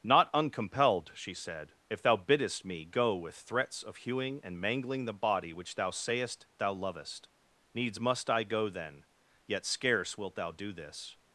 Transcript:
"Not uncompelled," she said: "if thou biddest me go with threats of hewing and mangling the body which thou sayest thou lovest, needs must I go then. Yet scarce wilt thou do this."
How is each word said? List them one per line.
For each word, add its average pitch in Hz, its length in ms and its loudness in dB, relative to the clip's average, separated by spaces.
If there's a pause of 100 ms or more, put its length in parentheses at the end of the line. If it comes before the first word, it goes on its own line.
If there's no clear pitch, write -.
"Not 139 300 8
uncompelled," 117 800 2
she - 200 -10
said: 80 400 -10 (160)
"if 107 120 -6
thou 120 160 6
biddest 117 480 2
me 85 200 -6
go 113 300 2
with 87 200 -6
threats - 480 -4
of 107 140 -12
hewing 131 440 -4
and 90 180 -8
mangling 127 440 -2
the 113 80 -4
body 95 400 0
which 87 260 -10
thou 95 140 0
sayest 120 560 -4 (140)
thou 98 140 2
lovest, 90 560 -6 (440)
needs 113 260 -2
must 123 300 0
I 113 140 4
go 107 260 0
then. 78 360 -10 (420)
Yet 101 180 -2
scarce 110 540 0
wilt 98 180 -8
thou 85 160 -4
do 98 220 -8
this." 78 420 -12 (200)